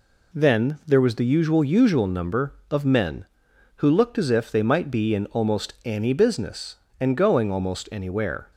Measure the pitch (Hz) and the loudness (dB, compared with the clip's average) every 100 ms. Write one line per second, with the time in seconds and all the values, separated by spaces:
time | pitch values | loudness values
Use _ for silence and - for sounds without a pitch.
0 | _ _ _ 160 147 110 123 151 - 135 | _ _ _ 2 4 4 0 -4 2 4
1 | 127 113 123 156 156 160 139 196 254 151 | 4 0 0 0 2 0 2 2 4 2
2 | 95 90 87 113 143 - _ 147 139 127 | 0 -2 -2 -4 -4 -10 _ -2 2 2
3 | 87 67 - _ _ _ _ _ 147 165 | 0 -6 -16 _ _ _ _ _ 2 2
4 | 233 - 147 113 - 110 107 156 151 120 | 0 -2 0 0 0 -2 0 0 -2 -2
5 | 110 104 101 120 107 104 - - 120 104 | 0 -2 -2 -2 -2 -2 -6 -12 -8 -4
6 | 113 135 233 190 95 - - - _ _ | -2 0 0 0 -8 -10 -18 -20 _ _
7 | 131 131 208 147 107 95 92 90 - 104 | -4 0 2 2 0 -2 -4 -6 -10 -10
8 | 92 98 101 57 - | -6 -4 -4 -8 -12